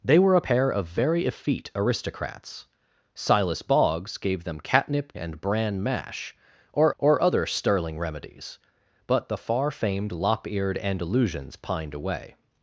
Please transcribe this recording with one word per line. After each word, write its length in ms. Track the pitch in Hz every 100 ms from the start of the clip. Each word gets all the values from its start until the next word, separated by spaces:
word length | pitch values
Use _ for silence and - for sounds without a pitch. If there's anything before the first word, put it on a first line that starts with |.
They 140 | 104 160
were 180 | 190
a 60 | 185
pair 320 | - 123 135
of 160 | 101 87
very 400 | 85 143 170 131
effete 440 | - - 139 -
aristocrats. 920 | 101 107 120 - - - - - - - _ _ _ _
Silas 480 | - - 107 92 80
Boggs 540 | - 139 98 80 98 -
gave 280 | 98 95
them 160 | 87 80
catnip 520 | - 135 - 143 143 -
and 240 | 82 80
bran 420 | 98 110 110 98
mash, 540 | 110 110 - - - - _ _ _
or 240 | - 156 -
or 240 | 147 151
other 240 | 180 120 82
sterling 520 | - 113 98 82 78
remedies; 640 | 85 73 - - - - _ _ _ _ -
but 200 | 123 -
the 80 | 107
far 360 | - 117 143
famed 400 | - 104 98 104
lop 380 | 85 98 113 85
eared 280 | 101 98 92
Andalusians 800 | 98 95 85 120 110 76 67 -
pined 360 | - 87 78
away. 420 | 73 90 85 - _ _ _